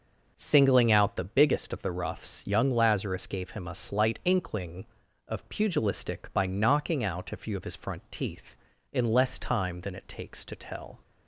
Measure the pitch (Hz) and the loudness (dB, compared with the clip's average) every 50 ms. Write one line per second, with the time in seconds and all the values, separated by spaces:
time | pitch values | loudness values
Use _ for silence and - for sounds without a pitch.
0 | _ _ _ _ _ _ _ - - - - 143 139 131 127 127 120 113 110 104 | _ _ _ _ _ _ _ -2 0 4 6 6 6 6 6 6 6 6 6 4
1 | 104 101 - - 92 95 _ 127 151 151 131 - - - - - - 95 87 90 | 4 2 0 -6 -8 0 _ 4 4 4 4 -2 -2 -6 -6 -4 -4 -4 -4 -2
2 | 87 82 - - - - - - - - 101 107 127 139 123 117 113 113 107 98 | -4 -4 -4 -4 -4 -4 -4 -4 -2 0 2 2 2 2 2 4 4 4 4 2
3 | 98 98 92 92 - - - 92 90 - - 104 90 85 - - - - 101 101 | 0 -2 -4 -4 -4 -4 -4 -4 -4 -6 -8 -8 -8 -2 2 2 2 2 4 2
4 | 107 113 113 - - 175 190 185 - - - 101 90 82 78 90 101 - _ _ | 2 2 0 -2 0 0 0 0 0 -2 -6 -6 -6 -6 -8 -10 -12 -14 _ _
5 | _ _ _ _ _ - 113 104 - - - - 214 208 165 143 110 104 - - | _ _ _ _ _ -6 -6 -6 -6 -10 -2 0 0 2 2 2 2 2 0 0
6 | - - 87 - - - - 101 95 92 95 98 107 117 139 147 - - 170 139 | -4 -4 -6 -6 -10 -2 0 0 0 0 0 2 2 2 2 2 0 -2 -2 -2
7 | 113 95 82 87 - - 107 - - 117 101 92 - 92 - - - 98 87 82 | 0 -2 -4 -4 -6 -8 -10 -8 -4 -4 -4 -4 -2 -4 -6 -4 -4 -8 -8 -8
8 | - _ - - 143 104 80 - - - - _ _ _ _ _ _ _ - 135 | -10 _ -6 -4 -4 -4 -4 -8 -16 -20 -20 _ _ _ _ _ _ _ -2 -2
9 | 120 113 110 123 131 - - - - - 127 107 92 90 87 90 - 98 92 90 | 0 4 4 4 4 2 0 -2 -2 0 0 0 0 -2 -4 -6 -6 -8 -8 -8
10 | - - - - 90 - - - - - - - - - - - - - - - | -8 -8 -8 -8 -8 -10 -10 -12 -10 -10 -10 -12 -10 -10 -10 -10 -10 -12 -16 -18
11 | _ _ _ _ _ | _ _ _ _ _